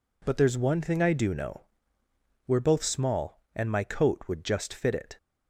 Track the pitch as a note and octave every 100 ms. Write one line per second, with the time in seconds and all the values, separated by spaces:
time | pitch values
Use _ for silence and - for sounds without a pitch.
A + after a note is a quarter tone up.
0 | _ _ - C3+ C3+ B2 B2+ E3 D#3+ E3
1 | E3+ D#3 G#2+ D#2 C2 - _ _ _ _
2 | _ _ _ _ - B2 C3+ D3+ - -
3 | C3 G2+ D2 _ _ - A2+ G#2+ G2 -
4 | D3 - - D#2+ - G#2 - - B2+ -
5 | - - _ _